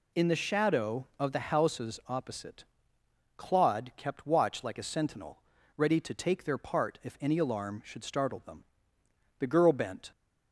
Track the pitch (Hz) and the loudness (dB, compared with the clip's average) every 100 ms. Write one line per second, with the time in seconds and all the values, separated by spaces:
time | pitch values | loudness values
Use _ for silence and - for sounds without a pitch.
0 | _ - 170 160 - 202 214 143 107 120 | _ 0 2 0 0 0 2 2 -2 -6
1 | 131 - 139 135 - 156 160 - 113 - | -10 -6 -4 -4 0 2 2 0 -8 -10
2 | - 127 - - - - - _ _ _ | -6 -8 -6 -14 -14 -18 -20 _ _ _
3 | _ _ _ - - 185 156 104 127 - | _ _ _ -20 0 4 4 2 -8 -8
4 | 143 - 143 160 107 - 120 107 - 160 | -8 -8 2 2 2 0 -8 -8 -6 -2
5 | 151 110 78 - _ _ _ - 151 160 | -2 -4 -14 -16 _ _ _ 0 4 4
6 | - - 170 185 - 131 - 165 110 - | 0 -4 -2 -2 -2 -4 -2 -2 -2 -6
7 | 127 - 139 160 147 107 101 104 - 123 | -12 -4 0 0 0 -2 -4 -8 -10 -12
8 | - 143 135 92 - 78 _ _ _ _ | -6 -2 -2 -4 -12 -18 _ _ _ _
9 | _ _ _ _ 131 160 175 131 104 92 | _ _ _ _ 2 8 8 6 -4 -6
10 | - _ _ _ _ | -16 _ _ _ _